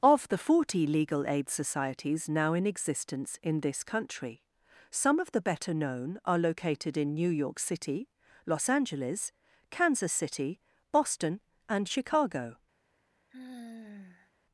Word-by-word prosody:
Of 280 0 +9
the 200 - +1
forty 290 - +4
legal 150 -1 +1
aid 140 -1 0
societies 145 +1 -2
now 155 +1 +2
in 180 +3 +1
existence 150 -8 -2
in 155 -2 0
this 145 -3 -2
country, 220 -1 -6 0.4
some 285 +3 +4
of 365 - -3
the 235 - 0
better 175 -2 -1
known 145 - -4
are 180 -1 +3
located 160 -2 -1
in 145 -1 +1
New 170 +3 +1
York 150 -5 -1
City, 175 - -3 0.4
Los - - +1
Angeles, 200 - 0 0.4
Kansas 270 - +3
City, 155 +1 -1 0.3
Boston, 195 - +2 0.3
and 200 -2 0
Chicago. 220 - 0
165 Hz, 125 wpm, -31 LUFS, 145-220 Hz, 0.4 s, Of